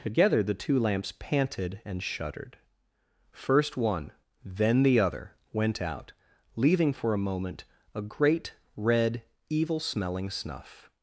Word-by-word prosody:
Together 115 - +4
the 105 0 -1
two 135 +7 +1
lamps 100 -4 -1
panted 105 -9 -2
and 90 -3 -6
shuddered. - - -6 0.8
First 150 +3 +2
one, 105 - -1 0.3
then 110 +6 +2
the 130 -3 +6
other 95 -5 0 0.2
went 110 -1 0
out, 80 -5 -6 0.4
leaving 150 +4 +4
for 115 -4 -1
a 105 - 0
moment 95 -2 -4 0.3
a - - -2
great, 145 +10 +1 0.2
red, 115 +1 +2 0.3
evil 160 +1 0
smelling 95 - -3
snuff. - - -9
110 Hz, 130 wpm, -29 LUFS, 95-135 Hz, 0.8 s, the